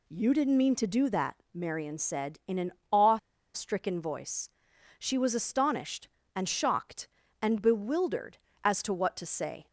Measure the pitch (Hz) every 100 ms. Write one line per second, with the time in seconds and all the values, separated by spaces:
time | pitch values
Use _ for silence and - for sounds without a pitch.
0 | _ 160 214 277 269 262 269 247 208 220
1 | 269 185 131 - _ 170 175 160 151 156
2 | - 151 139 156 - 185 180 - _ 208
3 | 208 220 _ _ _ - - 202 202 175
4 | 160 131 135 - - _ _ _ - _
5 | - 262 254 226 - - 285 208 - -
6 | - _ _ 190 185 - 277 196 - -
7 | - _ _ _ 214 226 226 226 208 320
8 | 359 185 - - _ _ 208 196 - 185
9 | 180 - 170 - 151 147 -